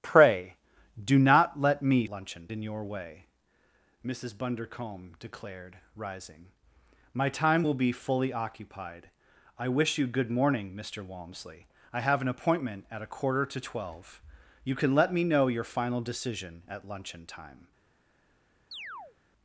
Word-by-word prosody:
"Pray 90 0 +7 0.5
do 135 +7 +5
not 135 +3 +7
let 145 0 +3
me 135 -4 +3
luncheon 95 -4 -12
in 110 -1 -7
your 110 0 -7
way," 100 -5 -11 0.7
Missus 125 -1 -7
Bundercombe 115 -6 -8
declared, 95 -1 -14 0.2
rising. 95 -5 -12 0.7
"My 135 +3 +1
time 155 +4 +3
will 150 -1 +2
be 130 -2 +1
fully 130 +1 -2
occupied. 110 -6 -9 0.5
I 120 +1 -4
wish 155 +5 +2
you 145 - +2
good 125 -1 -2
morning, 120 -6 0
Mister 105 0 -9
Walmsley. 90 -1 -14 0.3
I 120 0 -3
have 140 0 +2
an 130 - -1
appointment 125 - -2
at 110 -1 -9
a 110 - -12
quarter 135 0 -1
to 135 0 -8
twelve. - - -11 0.4
You 135 0 -3
can 135 -1 +2
let 165 +5 +5
me 175 -1 +1
know 145 -6 +4
your 115 -2 -2
final 120 -1 -3
decision 105 -8 -7
at 100 -1 -12
luncheon 95 -4 -12
time." - - -17
120 Hz, 140 wpm, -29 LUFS, 100-135 Hz, 0.7 s, Pray